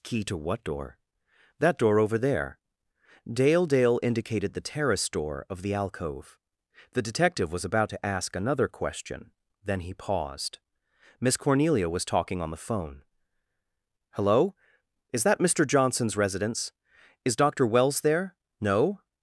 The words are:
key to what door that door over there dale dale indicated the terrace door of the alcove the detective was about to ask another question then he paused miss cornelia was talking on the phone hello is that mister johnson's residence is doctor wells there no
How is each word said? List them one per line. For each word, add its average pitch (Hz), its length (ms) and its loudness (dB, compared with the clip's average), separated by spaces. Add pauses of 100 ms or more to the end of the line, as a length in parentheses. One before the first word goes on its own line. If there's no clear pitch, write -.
key 113 220 -4
to 98 120 -6
what 82 260 -4
door 71 340 -8 (640)
that 156 180 2
door 107 220 4
over 107 180 2
there 107 400 -2 (760)
dale 151 360 4
dale 123 340 4
indicated 110 520 -2
the 92 140 -8
terrace 131 420 -2
door 76 400 -6
of 92 120 -10
the 101 120 -2
alcove 92 640 -6 (540)
the 123 100 -2
detective 110 480 -2
was 87 120 -6
about 107 280 0
to - 160 -8
ask 95 300 -4
another 117 320 0
question - 640 -8 (340)
then 98 160 -2
he 87 120 -10
paused 73 680 -6 (600)
miss 127 160 2
cornelia 139 540 2
was 87 140 -2
talking 90 360 0
on 80 120 -4
the 82 40 -8
phone 80 460 -8 (1080)
hello 110 420 2 (580)
is 120 120 -2
that 202 180 2
mister 170 240 2
johnson's 127 520 2
residence 101 560 -2 (520)
is 123 120 0
doctor 143 300 2
wells 123 340 2
there 170 360 0 (240)
no 190 440 2 (180)